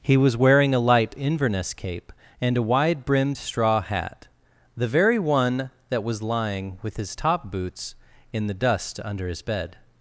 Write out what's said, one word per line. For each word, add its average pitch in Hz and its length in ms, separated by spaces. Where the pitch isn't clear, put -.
He 135 160
was 131 180
wearing 135 380
a 127 60
light 120 360
Inverness 135 600
cape - 360
and 123 180
a 123 60
wide 135 420
brimmed 139 320
straw 110 460
hat, 92 480
the 117 100
very 196 320
one 131 520
that 110 160
was 110 180
lying 101 580
with 110 140
his 104 220
top 160 360
boots 90 440
in 107 140
the 104 80
dust 104 500
under 98 240
his 87 140
bed. 90 360